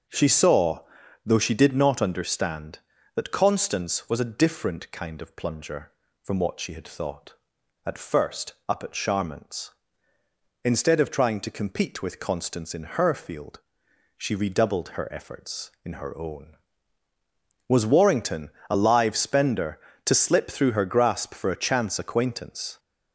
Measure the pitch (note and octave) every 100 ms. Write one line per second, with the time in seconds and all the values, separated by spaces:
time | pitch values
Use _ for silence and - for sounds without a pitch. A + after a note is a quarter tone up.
0 | _ - C#3+ - F#3 A#2+ E2+ E2 - -
1 | - _ G#2+ A2+ - A2 C#3 C3 C#3 C3
2 | G2 F2+ F2 - F#2 D#2 D#2 - _ _
3 | _ - - - G3 G3+ - F#2+ F2 -
4 | - A#2 A#2+ A2 E3 - G2+ E2+ - -
5 | E2+ D#2 - - E2+ D#2+ D#2 D2 D2 _
6 | _ _ - G2 F2 - - D#2+ - -
7 | D#2 C#2+ - _ _ _ _ _ - -
8 | - C#3+ F2+ - - _ - - - -
9 | - G2 E2+ D2 - - - _ _ _
10 | _ _ _ _ _ _ A#2+ A#2 - E3
11 | C#3 - A#2+ G#2+ G#2+ - G2+ - - -
12 | F#2 - - F2 - F2 E2 E2 D#2 -
13 | F3 C#3 - D#2 D2 - _ _ _ _
14 | _ _ - G2+ G#2 F#2+ A2 F#2+ D#2+ -
15 | C2+ D2+ - - - - - _ - E2
16 | C#2 C#2 D#2+ D2 D2+ D#2 _ _ _ _
17 | _ _ _ _ _ _ _ B2 G#2+ D3
18 | G3+ C3+ - E2 D2+ _ - G2+ G#2+ A#2+
19 | A2+ - - C#3 C#3+ G2+ D#2+ D2 - _
20 | - - - E3+ - - C3+ G#2+ F#2 A#2+
21 | A#2+ G2 - - G2 F2 - B2+ G#2+ -
22 | - A#2+ B2 - D#2 - - - _ _
23 | _